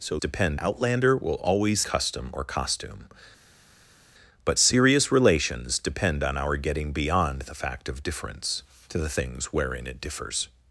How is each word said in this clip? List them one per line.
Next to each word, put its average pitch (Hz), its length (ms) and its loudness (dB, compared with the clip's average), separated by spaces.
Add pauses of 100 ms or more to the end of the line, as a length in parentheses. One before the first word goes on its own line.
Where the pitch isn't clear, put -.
So - 160 -4
depend 76 440 0
outlander 123 600 2
will 78 200 -2
always 104 440 2
custom - 520 -4
or 67 120 -6
costume; - 640 -6 (1300)
but - 160 2
serious 131 540 6
relations 73 680 4
depend 73 440 0
on 69 160 -2
our 73 180 0
getting 73 360 -2
beyond 73 500 0
the - 120 -12
fact 65 320 -8
of 67 160 -10
difference - 600 -6 (260)
to - 80 -6
the 78 140 -2
things 64 420 -4
wherein 64 340 -2
it 64 140 -12
differs. - 480 -6 (220)